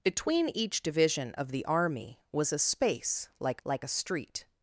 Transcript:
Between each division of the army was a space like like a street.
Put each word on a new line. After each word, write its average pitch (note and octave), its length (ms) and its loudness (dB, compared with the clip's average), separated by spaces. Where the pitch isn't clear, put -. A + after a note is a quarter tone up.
Between E4 460 2
each A3 320 -2
division D3+ 540 2
of C3 160 -4
the C3+ 140 -2
army D#3 680 0
was D3 200 0
a D3 60 0
space - 720 0
like C3 240 -2
like C#3+ 200 -2
a C#3 40 -10
street. - 580 -6